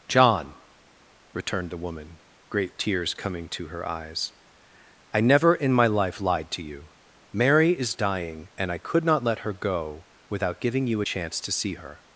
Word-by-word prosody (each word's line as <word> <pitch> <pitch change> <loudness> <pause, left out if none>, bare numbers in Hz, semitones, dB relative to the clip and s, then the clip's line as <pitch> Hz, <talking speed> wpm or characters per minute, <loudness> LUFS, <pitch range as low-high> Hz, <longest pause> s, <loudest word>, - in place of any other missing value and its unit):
"'John,' 115 - +5 0.8
returned 90 -2 -4
the 90 - -8
woman, 85 -1 -10 0.3
great 95 -3 -2
tears 90 -5 0
coming 85 -4 -7
to 85 - -6
her 85 +2 -8
eyes, 80 -1 -4 0.8
'I 105 - +3
never 145 +8 +7
in 135 -5 +1
my 120 -1 +6
life 100 -3 0
lied 90 -4 -1
to 90 - -4
you. 75 -2 -14 0.4
Mary 155 +8 +5
is 120 -3 0
dying, 90 -5 -3
and 95 -2 -2
I 85 - -3
could 165 - 0
not 155 -5 +4
let 115 -2 0
her 105 - -5
go 85 -5 -5 0.2
without 95 -4 -3
giving 130 +2 0
you 110 -3 0
a - - 0
chance 90 -5 -2
to - - -5
see - - +2
her. - - -16
95 Hz, 180 wpm, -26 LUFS, 85-120 Hz, 0.8 s, never